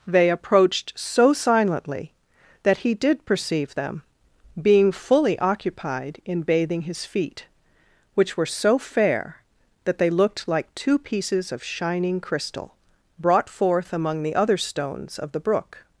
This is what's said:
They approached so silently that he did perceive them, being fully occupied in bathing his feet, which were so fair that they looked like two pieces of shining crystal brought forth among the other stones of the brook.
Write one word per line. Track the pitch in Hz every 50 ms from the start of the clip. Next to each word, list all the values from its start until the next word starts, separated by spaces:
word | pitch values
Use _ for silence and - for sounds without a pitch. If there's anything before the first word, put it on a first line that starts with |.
| _
They | 190 175 180 175 175
approached | 175 - - - 214 196 190 185 - - - - -
so | - - - - - 233 269 294
silently | - - 247 233 226 214 196 170 - _ - 139 - - - _ _ _ _ _ _ _ _ _ _ _
that | 196 196 -
he | - 240 226
did | 214 - 277 320 - _
perceive | - 208 180 - - 170 156 143 - -
them, | 147 139 - - 160 _ _ _ _ _ _ _ _ _ - _ 175
being | 156 208 208 202 196 196
fully | 185 - - - 247 294 311 226 165 -
occupied | - 185 202 208 - 190 - - - 156 131 127 131 139 151 - _
in | - 180 175
bathing | 156 - 165 165 165 160 170 170
his | 151 165 170 - -
feet, | - - 208 160 - _ - - _ _ _ _ _ _ _ _ _ _ _ _ _ _
which | 208 190 190 -
were | - 160
so | - - - - 208 240
fair | 269 - - - 233 214 180 127 104 - - - - _ _ _ _ _ _ _ _ _
that | 180 175
they | - 175 170
looked | 170 170 196 208 _ - -
like | - 165 156 - _ _
two | - - 269 285 285
pieces | _ - 226 202 185 - 202 185 180 -
of | 127 117 -
shining | - - - 180 170 175 180 180 180 180 185
crystal | - - 165 147 - - - - - - _ _ _ _ _ _ _ _ _ -
brought | 160 175 175 208 - -
forth | - - 202 185 175 175 175 - -
among | 165 160 156 156 156 151
the | 156 -
other | - 202 220 202
stones | 165 - - - 147 143 139 - 131 139 139 - -
of | - 147
the | - 156
brook. | - 220 214 147 - _ - - _ _ _ _